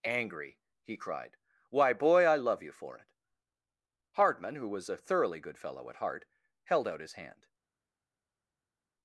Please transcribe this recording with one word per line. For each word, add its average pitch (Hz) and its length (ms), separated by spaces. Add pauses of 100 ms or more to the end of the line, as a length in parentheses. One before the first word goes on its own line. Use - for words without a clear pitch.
"Angry!" 98 560 (220)
he 110 160
cried. 67 400 (320)
"Why, 131 240
boy, 165 320
I 156 100
love 120 280
you 73 80
for 65 260
it.' - 160 (1000)
Hardman, 139 420
who 131 120
was 98 220
a 92 80
thoroughly 120 420
good 78 200
fellow 65 320
at - 60
heart, 76 280 (380)
held 143 240
out 80 140
his 80 120
hand. - 360 (1600)